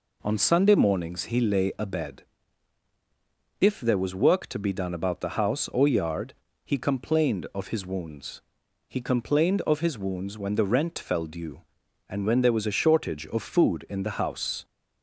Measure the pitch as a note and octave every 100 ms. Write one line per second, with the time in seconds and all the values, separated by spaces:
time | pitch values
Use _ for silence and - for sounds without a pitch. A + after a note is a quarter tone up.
0 | _ _ G#2+ G#2+ - E3+ G3 G3 G#2+ F#2+
1 | E2+ F2 - A#2+ A2+ G2 F#2+ - G#2 F2+
2 | D2 C2+ _ _ _ _ _ _ _ _
3 | _ _ _ _ _ _ G3+ - A2+ G2
4 | F#2 F#2 C3+ F#3 - A2 G2+ F#2+ F2+ F2
5 | F#2 F2 E2+ - G#2 C#3 - A#2+ D3 A2+
6 | E2 D#2+ B2+ - _ _ - C#3 C#3+ C3
7 | - D#3+ D3+ G2 D#2 G2 - A2 F#2 F#2+
8 | E2 D2 - - _ _ _ _ _ B2+
9 | B2+ B2 - D3 E3+ G3 - D3+ E3+ B2
10 | F#2+ F#2 G2 G#2 G2 G#2 G2 B2 E3 -
11 | - E2+ D#2+ D#2+ E2 D2 _ _ _ _
12 | _ G2+ G2+ A#2+ B2 A2+ G#2 - D#3+ D#3
13 | G2 D2+ - A2+ - - D3 D#2+ - G2
14 | G2 - E2 C2+ - - - _ _ _